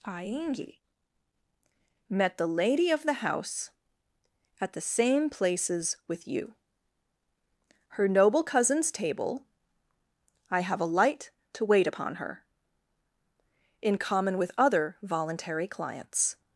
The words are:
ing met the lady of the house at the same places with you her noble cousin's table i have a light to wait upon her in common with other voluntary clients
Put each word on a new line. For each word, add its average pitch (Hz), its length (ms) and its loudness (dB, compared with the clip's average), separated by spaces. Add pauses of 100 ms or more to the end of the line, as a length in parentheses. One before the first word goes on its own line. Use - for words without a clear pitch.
ing 214 640 -6 (1400)
met 190 280 0
the 170 100 0
lady 233 440 2
of 302 120 0
the 302 100 0
house - 580 -6 (880)
at 190 140 -6
the 160 80 -8
same 269 480 2
places 180 680 0 (100)
with 165 200 -8
you - 260 -4 (1400)
her 196 180 0
noble 208 360 6
cousin's 285 480 2
table - 540 -4 (1040)
i 180 100 0
have 185 220 -2
a 165 40 0
light 175 460 2 (220)
to - 120 -4
wait 202 220 6
upon - 300 -6
her - 320 -10 (1400)
in 202 160 0
common 190 400 0
with 180 200 -2
other 185 460 2
voluntary 165 640 -4
clients - 680 -6 (200)